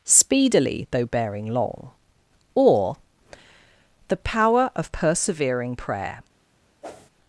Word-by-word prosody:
'Speedily, 260 - +5
though 125 -2 -2
bearing 110 -2 -5
long:" 125 - -5 0.6
or, - - +4 1.1
The - - -2
Power 230 +3 +1
of 165 -1 -7
Persevering 145 - -2
Prayer. 125 - -8
135 Hz, 80 wpm, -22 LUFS, -, 1.1 s, Speedily